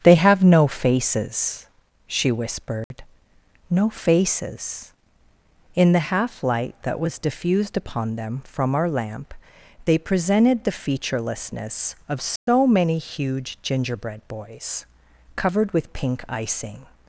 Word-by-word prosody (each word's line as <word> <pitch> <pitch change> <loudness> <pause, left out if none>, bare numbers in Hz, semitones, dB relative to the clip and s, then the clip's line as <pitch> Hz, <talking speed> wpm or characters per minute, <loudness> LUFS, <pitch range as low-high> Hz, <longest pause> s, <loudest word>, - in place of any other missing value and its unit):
"They 175 0 +12
have 195 +3 +7
no 170 -5 +9
faces," 130 -2 0 0.4
she 130 - +2
whispered. 115 -1 -6 0.7
"No 195 +5 +3
faces!" 180 -2 0 0.8
In 180 -1 +7
the 170 -4 +3
half 225 +6 -1
light 125 -1 -1
that - - -3
was 165 0 -3
diffused 180 +7 -1
upon 115 - -4
them 115 +4 -7
from 135 -3 -2
our 165 +4 +1
lamp 115 -8 -5 0.5
they 160 -1 +4
presented 200 +8 +3
the 205 - 0
featurelessness 135 -6 -4
of 145 -3 -4
so 250 +3 +2
many 175 -9 +4
huge 135 -4 -6
gingerbread 120 -5 -4
boys, 110 +1 -8 0.5
covered 205 +3 +1
with 165 - -1
pink 125 -2 -4
icing. 110 +2 -5
150 Hz, 120 wpm, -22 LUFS, 120-185 Hz, 0.8 s, They